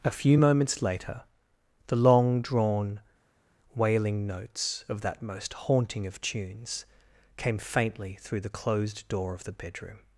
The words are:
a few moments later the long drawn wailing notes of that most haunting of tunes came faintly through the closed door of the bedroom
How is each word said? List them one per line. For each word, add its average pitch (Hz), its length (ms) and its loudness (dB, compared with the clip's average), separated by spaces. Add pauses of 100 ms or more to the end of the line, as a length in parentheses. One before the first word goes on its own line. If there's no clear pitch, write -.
a 135 60 2
few 139 300 4
moments 143 440 4
later 95 420 -4 (640)
the 127 80 0
long 123 460 6
drawn 104 600 0 (760)
wailing 107 500 2
notes - 640 -8
of 107 100 -4
that - 220 -6
most 95 320 -10
haunting 120 520 0
of 92 140 -10
tunes 107 640 -8 (540)
came 113 200 0
faintly 107 640 -2
through 104 220 -6
the 98 140 -10
closed 107 520 -2
door 92 260 -4
of 90 100 -12
the 95 100 -10
bedroom - 500 -14 (140)